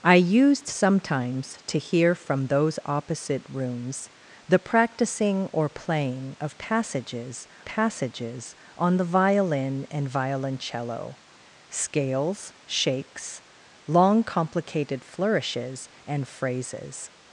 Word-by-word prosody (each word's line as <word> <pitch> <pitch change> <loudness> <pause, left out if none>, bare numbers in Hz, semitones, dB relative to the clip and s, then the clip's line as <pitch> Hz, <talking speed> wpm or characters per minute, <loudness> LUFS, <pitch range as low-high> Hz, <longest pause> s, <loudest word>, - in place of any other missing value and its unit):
I 180 +2 +10
used 245 +10 +6
sometimes 135 -10 +1
to - - 0
hear 170 +3 +4
from 135 -5 -2
those 150 +3 +2
opposite 145 -1 -3
rooms 130 0 -6 0.4
the 185 - +7
practicing 215 -2 +2
or 155 -2 +1
playing 135 -5 -4
of 150 -2 -6
passages 130 - -4 0.2
passages 125 - -3 0.2
on 175 +2 +3
the 185 - +1
violin 170 -8 +2
and 145 -1 -3
violoncello 130 -3 -4 0.5
scales, 145 +6 -2
shakes, 135 +1 -2 0.5
long 185 +8 +6
complicated 160 - -3
flourishes 130 - -2 0.2
and 140 -2 -4
phrases. 125 - -6
145 Hz, 95 wpm, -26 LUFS, 130-185 Hz, 0.5 s, I